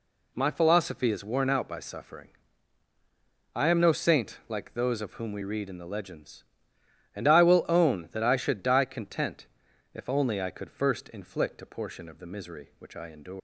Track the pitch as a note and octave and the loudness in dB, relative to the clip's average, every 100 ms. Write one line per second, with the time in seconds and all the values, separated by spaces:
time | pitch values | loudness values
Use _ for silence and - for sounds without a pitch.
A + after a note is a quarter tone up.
0 | _ _ _ - C#3+ - D#3+ E3+ - B2 | _ _ _ -2 -2 2 6 6 4 0
1 | B2 G2+ G2+ C3 C3+ C3+ - E2 - D#2 | 0 0 -2 -2 0 0 -2 -8 -8 -12
2 | - D#2 C#2+ _ _ _ _ _ _ _ | -12 -16 -16 _ _ _ _ _ _ _
3 | _ _ _ _ _ A#2 D3 E3+ E3+ D3+ | _ _ _ _ _ 0 2 4 4 4
4 | - D3+ G2 - _ G#2+ - A#2 B2 A2+ | 4 2 0 -12 _ -6 -4 -2 0 -2
5 | G#2 - A2+ G2+ G2 G#2+ F#2+ F2+ F2 G#2 | -6 -6 -6 -4 -4 -4 -6 -8 -6 -6
6 | F#2+ D#2+ D2 - _ _ _ _ _ _ | -6 -14 -16 -20 _ _ _ _ _ _
7 | _ G2+ B2 D#3+ F3 F3+ F3+ E3+ D#3+ G2 | _ -8 4 6 6 6 4 4 4 2
8 | D#2+ A2 A2+ C3+ - G#2+ B2 C3 C3+ - | -4 -2 0 2 0 -2 2 2 2 -4
9 | G#2 - C3+ - - _ _ _ _ - | -8 -4 -6 -6 -20 _ _ _ _ -10
10 | - C#3+ C3 G2+ F#2 - G2 - C#3 A#2+ | -2 0 0 0 -4 -6 -12 -2 -2 0
11 | - G#2 F2+ D3+ B2 - - - G2+ - | -6 -14 -10 -2 -4 -4 -12 -8 -8 -8
12 | E2 D#2 F2 G2+ F2 D#2+ C#2 _ - F2 | -14 -12 -10 -8 -8 -12 -14 _ -14 -12
13 | E2 D#2 D2+ F#2+ | -12 -12 -12 -10